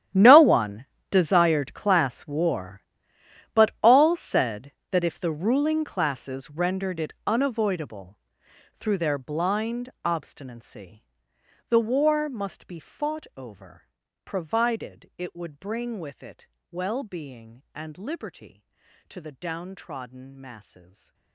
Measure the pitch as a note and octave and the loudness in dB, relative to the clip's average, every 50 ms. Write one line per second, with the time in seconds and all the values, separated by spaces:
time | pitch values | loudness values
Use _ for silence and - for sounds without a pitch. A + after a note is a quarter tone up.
0 | _ _ - F#3+ G3 A#3+ C#4 D#4+ D#4 A3 D3+ A#2+ G#2+ G2+ G2+ G#2+ C3 _ _ _ | _ _ 4 8 10 12 12 12 10 8 6 4 2 -2 -6 -10 -14 _ _ _
1 | _ _ - F#3+ E3+ - G3 F3 E3+ E3 D#3+ D3 C#3 - - - - G#3 F#3+ E3+ | _ _ 2 2 2 4 4 4 4 4 2 0 -2 -4 -10 -4 0 2 4 4
2 | C#3+ B2+ - - - - C#3+ D3+ F3 E3+ C3+ G2+ F#2 F#2+ G2 G2 _ _ _ _ | 2 0 -2 -8 -10 -6 -4 0 0 0 0 -2 -6 -10 -14 -20 _ _ _ _
3 | _ _ _ _ _ _ - - _ _ _ A3 A3 G#3+ - _ - A3+ B3+ C#4 | _ _ _ _ _ _ -20 -20 _ _ _ 4 4 4 4 _ 6 8 8 8
4 | D4+ D#4+ F4 - - - - E3 C3 A#2 G#2+ G#2 C3 C#3 _ _ _ _ - F3+ | 8 4 2 0 -4 0 0 0 0 0 -4 -8 -12 -16 _ _ _ _ -2 0
5 | E3 E3+ - - - E3+ D#3 D3 F3 G#3+ B3+ C#4 C#4+ D#4 D#4 D#4 D#4 - - F#3+ | 0 0 -4 -2 -4 -4 -4 -2 0 0 0 2 0 0 0 -2 -4 -4 -2 -2
6 | E3 D3 C3+ - - C3+ C3 C3+ - - C#3+ D3+ F3 F3+ F#3+ F#3+ G3 F#3+ F3+ E3 | -2 -2 -2 -4 -8 -8 -8 -8 -10 -10 -4 -2 -2 -2 -2 -2 -4 -6 -4 -4
7 | D#3 C#3+ - _ _ F#3+ A3 B3 C#4 C#4 A3 A#3+ G#3+ G#3 F#3 D#3 D3+ A#2+ A2 G2+ | -6 -8 -8 _ _ -2 0 0 0 -2 -2 -2 -2 -2 -2 -4 -6 -10 -10 -14
8 | F#2+ F2+ G#2 _ _ _ _ _ _ _ _ _ _ _ _ _ - A3 G#3 E3 | -14 -16 -20 _ _ _ _ _ _ _ _ _ _ _ _ _ -4 -2 -2 0
9 | E3 D3+ C#3+ C#3 B2+ - D3 D#3+ F3 F#3 G3+ G#3+ A3 A3+ A#3+ A#3+ B3 B3 _ _ | 0 -2 -2 -2 -4 -6 -4 -2 0 0 0 -2 -2 -4 -6 -6 -8 -10 _ _
10 | - F3 E3+ D#3+ - - - - C#3 B2+ A#2+ A#2 - - - A#2+ G2 F2 G#2+ A2 | -4 -2 -2 -2 -6 -12 -16 -14 -14 -12 -12 -14 -14 -14 -14 -14 -16 -16 -18 -20
11 | _ _ _ _ _ _ _ _ _ _ _ _ _ _ A#3 A#3 A3 G#3+ B3 C#4 | _ _ _ _ _ _ _ _ _ _ _ _ _ _ 2 2 2 2 0 2
12 | D4+ D4+ D4+ D4+ D4+ D4+ C4 G#3 G3+ F#3+ - - - - F3+ E3 - - _ _ | 2 2 2 2 -2 -4 -4 -6 -6 -6 -8 -12 -14 -14 -14 -14 -14 -18 _ _
13 | D4 D4+ D#4 D#4 - - _ C3+ C3 A#2 G2+ - G2 F#2 F#2 F2+ _ _ _ _ | -4 -4 -4 -6 -10 -14 _ -12 -12 -12 -12 -14 -18 -20 -20 -20 _ _ _ _
14 | _ _ _ _ _ - - F#3+ E3 D3+ - A3+ A#3 A#3+ A#3 G3+ C#3 G#2+ F#2 G2 | _ _ _ _ _ -6 -6 -6 -4 -2 0 0 0 0 -2 -4 -8 -12 -12 -18
15 | - _ _ - F3+ E3+ _ F3 F3 E3 D3 _ - G3+ A3 A#3 A#3+ A#3+ A#3 G3+ | -20 _ _ -8 -8 -8 _ -8 -10 -10 -10 _ -10 -8 -6 -6 -6 -6 -8 -8
16 | E3+ C#3+ C#3 _ C3+ A2 F2+ _ - _ _ _ _ _ - F3 F3+ G3 A3+ C4+ | -8 -10 -10 _ -16 -16 -16 _ -20 _ _ _ _ _ -8 -6 -4 -4 -4 -4
17 | A#3 G3+ F#3+ E3 D3+ C#3 B2+ A#2 A2+ A2+ A2+ C3 _ _ _ D3 D#3+ D#3 D3 E3 | -6 -6 -8 -8 -8 -10 -12 -14 -16 -18 -20 -20 _ _ _ -10 -10 -10 -10 -10
18 | G3 B3+ E4 D#4 - F#3+ - - A2+ F#2 - _ _ _ _ _ _ _ _ _ | -8 -8 -8 -8 -10 -14 -14 -16 -20 -20 -20 _ _ _ _ _ _ _ _ _
19 | _ _ - F#3 D3 D#3 C#3 _ - E3+ E3 E3+ F3+ F#3 F#3+ - - - D#3 C3+ | _ _ -16 -12 -12 -12 -14 _ -8 -8 -6 -6 -8 -12 -12 -14 -14 -10 -10 -10
20 | B2+ B2 B2+ B2+ C3 C3+ C3+ C3+ C3+ C3 A#2 A2 A2 - - F#2 F2 F2 G2 - | -10 -10 -12 -16 -16 -16 -16 -16 -16 -16 -16 -16 -18 -20 -20 -20 -20 -20 _ -20
21 | - - _ _ _ _ | -20 -20 _ _ _ _